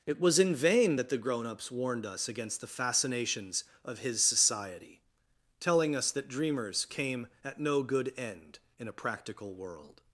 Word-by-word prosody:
It 150 - -4
was 175 0 +6
in 185 -3 +5
vain 170 - +5
that 125 -2 -2
the 135 - 0
grown 120 -1 -3
ups 110 -2 -9
warned 125 -2 -4
us 95 -3 -4
against 110 -3 -6
the - - -11
fascinations 120 - 0 0.2
of - - -10
his - - +1
society, - - +3 0.6
telling 165 -3 +3
us 130 - +1
that 140 -1 -6
dreamers 130 - -2
came 130 -5 -5 0.2
at 135 +2 -10
no 145 -2 +1
good 135 0 -2
end 95 -12 -11 0.2
in - - -11
a - - -12
practical 100 -2 -8
world. 90 -6 -15
125 Hz, 170 wpm, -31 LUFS, 110-145 Hz, 0.6 s, was